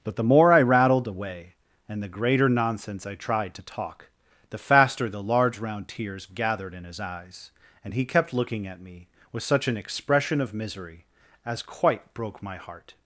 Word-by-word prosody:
But 110 - -8
the 115 - -3
more 150 +9 +8
I 170 - +9
rattled 130 -1 +5
away, 90 -3 -10 0.3
and 105 -1 -8
the 100 - -8
greater 125 +8 +2
nonsense 110 -5 -2
I 100 0 -9
tried 110 -3 -3
to - - -13
talk, - - -11 0.4
the - - -10
faster 135 -3 +5
the 105 0 -10
large 120 +1 +1
round 105 -4 -8
tears 95 -4 -9
gathered 105 -3 -3
in 90 -1 -14
his 85 +3 -13
eyes, 90 -2 -11 0.3
and - - -11
he 130 +1 -1
kept 165 +4 +1
looking 120 -4 -3
at 90 -1 -13
me 90 -1 -19 0.2
with 115 0 -7
such 140 +1 +1
an 120 -3 -1
expression 145 +7 0
of 120 -6 -5
misery 95 -6 -10 0.4
as - - -5
quite - - -1
broke 110 -3 -9
my 95 -2 -10
heart. 65 - -17
110 Hz, 190 wpm, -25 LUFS, 95-125 Hz, 0.4 s, I